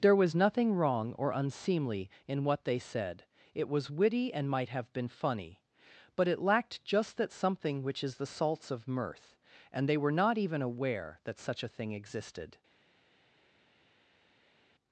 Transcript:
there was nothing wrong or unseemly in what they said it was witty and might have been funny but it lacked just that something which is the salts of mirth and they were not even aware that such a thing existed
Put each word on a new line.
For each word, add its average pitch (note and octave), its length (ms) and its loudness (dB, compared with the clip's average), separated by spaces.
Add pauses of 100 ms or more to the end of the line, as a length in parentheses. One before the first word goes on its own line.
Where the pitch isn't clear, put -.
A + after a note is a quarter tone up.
there G3+ 140 8
was F3+ 180 4
nothing G#3 400 4
wrong B2 400 2
or C3+ 180 0
unseemly C3+ 760 -2 (180)
in C#3 160 -2
what C#3+ 220 0
they B2+ 140 0
said F#2+ 460 -6 (280)
it - 160 -4
was C#3+ 220 -2
witty A3 420 0
and C#3+ 160 -2
might C3 200 0
have B2 240 -6
been B2 140 -4
funny G#2 540 -4 (540)
but F3+ 120 4
it F3 120 2
lacked G#3 440 2
just - 340 0
that A3 140 -2
something D#3 520 -2
which C3 200 -4
is C3+ 140 -4
the C#3+ 80 -4
salts D#3 460 -2
of A#2+ 160 -6
mirth B2+ 500 -6 (340)
and C3+ 160 0
they D3+ 100 4
were D3 140 2
not G#3 280 2
even D#3+ 220 0
aware A#2+ 640 -4
that A#2 120 -6
such - 240 -6
a A#2+ 60 -6
thing A2 240 -8
existed G2+ 680 -10 (2250)